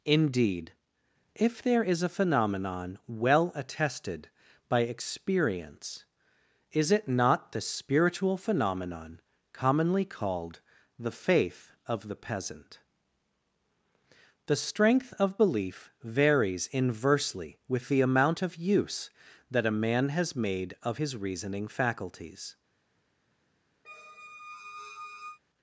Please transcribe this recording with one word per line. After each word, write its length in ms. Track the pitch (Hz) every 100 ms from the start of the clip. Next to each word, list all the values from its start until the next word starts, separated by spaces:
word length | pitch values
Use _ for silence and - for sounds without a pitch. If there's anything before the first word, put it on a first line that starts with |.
Indeed, 680 | - 151 156 123 113 87 82 _ _ _ _ _ _
if 260 | - 233 233
there 220 | 254 240
is 180 | 185 170
a 80 | 175
phenomenon 880 | - 185 135 107 98 95 92 90 95 -
well 440 | 113 120 151 170
attested 760 | 147 127 - 151 - - 80 - _ _ _ _
by 140 | 123
experience, 1200 | 117 120 - - - 190 139 92 76 - - - _ _ _ _ _ _ _
is 200 | 156 151
it 160 | 208 170
not 440 | 123 123 160 -
the 100 | 110
spiritual 760 | - - - 139 175 175 190 185
phenomenon 840 | - 185 104 92 90 82 80 82 _ _ _
commonly 500 | - 131 147 165 196
called 560 | 190 - 101 90 85 - _ _ _ -
"the 140 | 117
faith 600 | - - 170 90 - - _
of 220 | - 113 107
the 80 |
peasant"? 640 | 101 - 104 - 78 - - _ _ _ _ _ _ _ _ _ _ _ _ _ _ _ _ -
The 80 |
strength 580 | 147 - - 214 254 - -
of 200 | 196 190
belief 540 | 202 117 95 - - _
varies 680 | 113 117 147 147 101 90 -
inversely 880 | 131 127 110 131 143 - 95 78 - -
with 220 | 123 -
the 100 | 135
amount 420 | 127 131 143 170
of 140 | 185
use 540 | 165 170 196 92 - - _ - - _
that 160 | 123 110
a 140 | 107
man 280 | 110 120 139
has 240 | 156 170
made 420 | 131 107 95 92 98
of 180 | 123 113
his 200 | 151 123
reasoning 520 | 98 90 101 101 104
faculties. 880 | - 123 110 90 - 82 92 - _ _ _ _ _ _ _ _ _ _ _ _ _ 1077 1077 1077 1077 1077 1077 1077 1077 1077 1077 1077 1077 1077 1077 1077 1077 _ _